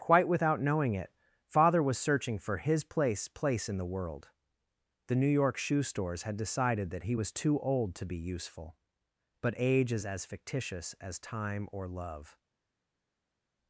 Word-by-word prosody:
Quite 170 +2 +7
without 160 -3 +3
knowing 145 -4 +2
it, 95 -3 -7 0.3
Father 165 +2 +6
was 135 -3 +2
searching 125 -4 +1
for 100 +1 -3
his 155 +1 +1
place 130 - 0
place 125 -9 -1
in 100 - -3
the 90 - -4
world. 90 -5 -7 0.7
The 125 - 0
New 135 +3 +4
York 140 -3 +3
shoe 145 -1 +1
stores 90 -8 -3
had 110 -2 -5
decided 110 -3 0
that 90 0 -8
he 120 +6 -1
was 110 -6 -1
too 150 -2 +2
old 125 -10 0
to - - -7
be 90 0 -6
useful. 85 -1 -8 0.6
But 120 -3 -1
age 130 0 +3
is 110 -3 -2
as 95 -3 -5
fictitious - - -6
as - - -7
time 105 -2 -6
or 95 -2 -7
love. 90 -4 -10
110 Hz, 165 wpm, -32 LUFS, 95-140 Hz, 0.7 s, Quite